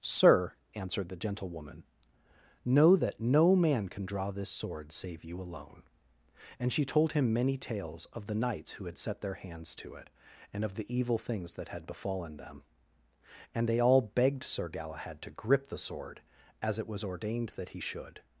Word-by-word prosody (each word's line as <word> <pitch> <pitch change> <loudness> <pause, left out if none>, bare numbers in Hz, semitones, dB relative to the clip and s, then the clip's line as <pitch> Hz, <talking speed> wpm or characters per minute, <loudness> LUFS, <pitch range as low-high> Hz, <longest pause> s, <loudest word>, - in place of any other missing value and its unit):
"Sir," - - +8 0.2
answered 95 -1 -3
the 95 -2 -10
gentlewoman, 90 - -7 0.8
"know 150 +8 +8
that 190 - -2
no 150 +11 +6
man 150 - +3
can 100 +2 -8
draw 100 +1 -4
this 100 0 -5
sword 75 0 0
save 80 0 -1
you 85 +2 -9
alone;" 90 -2 -12 0.7
and 125 0 0
she 150 - +2
told 155 +3 +3
him 140 -7 +2
many 125 +4 +1
tales 95 -11 -5
of 115 -3 -11
the 105 - -4
Knights 115 +1 -1
who 100 - -10
had 85 0 -9
set 110 +2 +3
their 100 -2 -4
hands 85 -3 -8
to - - -9
it, - - -16 0.4
and 105 +1 -3
of 100 - -5
the 110 +3 -7
evil 125 -2 0
things 95 -9 -6
that - - -9
had - - -10
befallen 90 -6 -6
them. 70 - -15 0.9
And 115 0 0
they 115 +1 +2
all 130 +2 +7
begged 130 +4 +1
Sir 85 - 0
Galahad 80 0 -9
to - - -10
grip 135 +4 +1
the - - -8
sword, - - -1 0.4
as 110 0 0
it - - -4
was 105 -1 -2
ordained 105 +5 -4
that 95 -2 -9
he - - -11
should. - - -8
105 Hz, 185 wpm, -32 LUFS, 90-125 Hz, 0.9 s, Sir